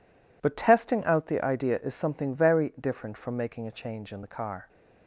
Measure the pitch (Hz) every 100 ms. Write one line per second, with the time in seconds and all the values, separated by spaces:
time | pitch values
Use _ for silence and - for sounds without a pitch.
0 | _ _ _ _ - - - 226 - 226
1 | 170 160 - 151 135 135 131 117 135 -
2 | 160 147 139 131 160 165 151 - 131 123
3 | 110 107 - 120 117 - 113 - 120 110
4 | 104 101 101 - 110 95 - _ _ _